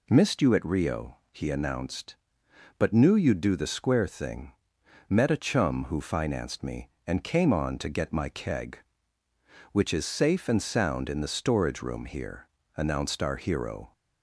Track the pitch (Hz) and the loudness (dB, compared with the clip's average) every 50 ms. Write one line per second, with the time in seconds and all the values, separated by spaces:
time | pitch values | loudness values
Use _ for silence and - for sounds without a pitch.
0 | _ _ 107 139 214 - - - 147 131 107 87 - 82 92 95 85 71 60 57 | _ _ 6 6 6 6 2 2 4 4 4 2 2 0 0 0 0 0 -2 -4
1 | 58 60 - _ _ _ _ - 73 76 71 71 73 69 65 64 65 65 - - | -10 -14 -18 _ _ _ _ -6 -4 -4 -2 -2 -2 -4 -4 -6 -8 -8 -10 -12
2 | - - - _ _ _ _ _ _ _ _ - - - _ _ 104 95 104 113 | -14 -16 -20 _ _ _ _ _ _ _ _ -20 -20 -20 _ _ 0 2 6 6
3 | 127 175 214 220 180 135 104 85 78 101 95 73 73 - - - - 127 127 120 | 6 8 6 6 6 4 4 4 2 2 2 2 0 -4 -6 -4 0 0 2 2
4 | 101 - - - 76 62 57 62 65 65 _ _ _ _ _ _ _ _ - - | 0 -2 -4 -8 -8 -8 -8 -10 -12 -16 _ _ _ _ _ _ _ _ -20 -20
5 | _ _ 98 110 131 151 160 - - - - 139 101 76 65 64 65 65 80 76 | _ _ 4 4 4 4 0 -2 -2 -2 2 2 2 2 0 -4 -4 -4 -4 -6
6 | - - - 82 78 78 69 62 60 - - - - 67 62 62 - _ _ _ | -4 -2 -2 -2 -2 -2 -4 -6 -6 -10 -10 -10 -8 -8 -8 -10 -12 _ _ _
7 | _ - 87 90 - - - 165 185 156 107 80 69 65 67 64 - 82 73 87 | _ -2 -2 -2 -2 0 0 2 4 4 4 2 0 -2 -4 -6 -8 -6 -4 -4
8 | 82 - - 80 71 67 _ - - - 82 62 60 62 - - _ _ _ _ | -4 -2 -2 -4 -4 -4 _ -10 -6 -6 -6 -6 -6 -10 -14 -20 _ _ _ _
9 | _ _ _ _ _ _ _ _ _ _ - - - _ - 104 92 - - 80 | _ _ _ _ _ _ _ _ _ _ -20 -20 -20 _ 2 2 2 2 0 -2
10 | 85 - - - 147 151 180 185 - - 120 101 - - - 120 101 78 65 64 | -2 -4 -2 0 2 2 2 0 0 0 0 0 0 0 0 2 2 2 0 -2
11 | 65 71 71 76 73 - - - - 131 120 104 90 73 62 - 62 64 60 58 | -4 -4 -4 -4 -4 -4 -6 -4 0 2 2 2 2 0 -2 -4 -8 -6 -6 -8
12 | 60 - - 69 60 50 50 - - _ _ _ _ _ _ - 78 76 76 69 | -8 -10 -8 -10 -10 -10 -12 -14 -18 _ _ _ _ _ _ -2 -2 0 0 0
13 | 71 - - - - 71 69 64 - 98 85 67 58 55 53 52 55 - _ _ | -2 -4 -4 -4 -2 -4 -4 -4 -2 -2 -2 -2 -2 -6 -8 -10 -14 -16 _ _
14 | _ _ _ _ | _ _ _ _